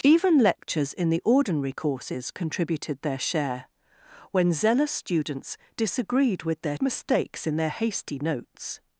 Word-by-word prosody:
Even 325 +2 +7
lectures 155 - +2
in 175 -2 0
the 165 +1 +2
ordinary 185 - +3
courses 135 -4 -4
contributed 160 -4 -3
their 135 -3 -2
share, 135 -5 -1 0.7
when 180 -2 +4
zealous 230 - +3
students 155 - -3 0.2
disagreed 235 +1 +1
with 160 -1 -3
their 145 -2 -2
mistakes 270 -7 -1
in 155 0 0
their 160 0 +1
hasty 200 -7 -3
notes. 145 -4 -5
165 Hz, 135 wpm, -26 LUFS, 145-230 Hz, 0.7 s, Even